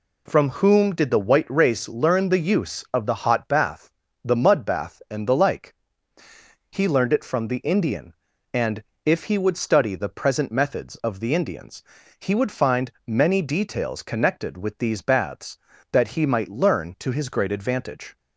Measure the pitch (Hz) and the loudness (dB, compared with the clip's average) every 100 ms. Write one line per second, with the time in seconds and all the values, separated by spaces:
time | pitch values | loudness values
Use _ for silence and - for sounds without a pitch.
0 | _ _ - 151 143 - 196 208 208 175 | _ _ 0 2 2 2 4 4 4 0
1 | 139 113 101 147 - 139 143 110 - 113 | 0 0 4 2 2 2 2 2 -8 -2
2 | 156 185 190 180 160 202 92 - - 127 | 2 2 2 0 2 0 -2 -10 -4 -4
3 | 107 113 117 117 - 143 98 76 - _ | -2 -2 2 0 2 0 0 -6 -20 _
4 | _ _ 117 120 151 190 101 87 80 _ | _ _ -2 2 4 2 0 -4 -4 _
5 | - 107 107 135 190 - - _ _ _ | -10 -6 0 2 2 0 -12 _ _ _
6 | _ _ - - - _ _ - 196 139 | _ _ -20 -20 -20 _ _ -2 0 2
7 | 123 117 - 123 110 123 - 202 165 87 | 0 -4 -6 -4 -4 -4 0 0 0 -4
8 | 64 _ _ _ _ 123 113 107 - _ | -10 _ _ _ _ -2 -2 -4 -10 _
9 | - 160 - 208 185 170 - 151 110 92 | 0 0 0 0 0 -2 2 2 2 -4
10 | 98 - 139 131 139 117 143 90 65 - | -6 -2 0 0 -2 0 -2 -4 -10 -6
11 | 117 98 113 165 151 73 - - _ - | -6 -4 -2 -2 -2 -8 -14 -20 _ -20
12 | - _ - 208 247 - 139 123 127 _ | -20 _ -2 0 0 2 2 2 -2 _
13 | - 113 156 190 147 160 208 - 69 69 | -4 2 4 2 0 -2 -2 -4 -4 -6
14 | - 110 151 - 90 73 104 - 117 107 | -6 0 0 0 -8 -6 -8 -4 -4 -2
15 | - 131 82 65 - - _ _ _ 127 | 0 0 0 -10 -16 -18 _ _ _ 0
16 | 120 - 147 120 85 107 190 113 82 - | 2 0 0 0 -2 0 2 2 -4 -8
17 | 139 127 131 - 98 101 107 127 - - | -4 -4 -4 -2 -2 -2 -2 -4 -6 -14
18 | - _ _ | -16 _ _